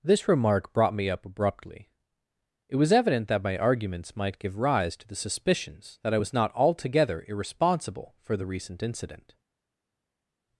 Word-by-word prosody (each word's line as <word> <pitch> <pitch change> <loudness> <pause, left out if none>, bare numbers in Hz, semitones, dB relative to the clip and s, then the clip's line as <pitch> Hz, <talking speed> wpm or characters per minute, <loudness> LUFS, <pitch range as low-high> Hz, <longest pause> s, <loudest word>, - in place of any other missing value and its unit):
This 200 +5 +4
remark 110 - +3
brought 110 -2 +3
me 100 -2 -1
up 90 +1 -5
abruptly. 100 +1 -5 0.8
It 130 - -3
was 150 +2 +4
evident 175 - +5
that 105 -2 0
my 95 -2 -2
arguments 105 -8 -1
might 100 -2 -4
give 100 -1 -7
rise 100 - +1
to - - -23
the - - -14
suspicions - - -3
that 110 - -1
I - - +4
was 105 +1 -1
not 110 -4 +1
altogether 150 - +2
irresponsible 155 - -2
for 110 - -3
the 95 - -6
recent 95 0 -9
incident. 115 +1 -8
105 Hz, 160 wpm, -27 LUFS, 95-130 Hz, 0.8 s, evident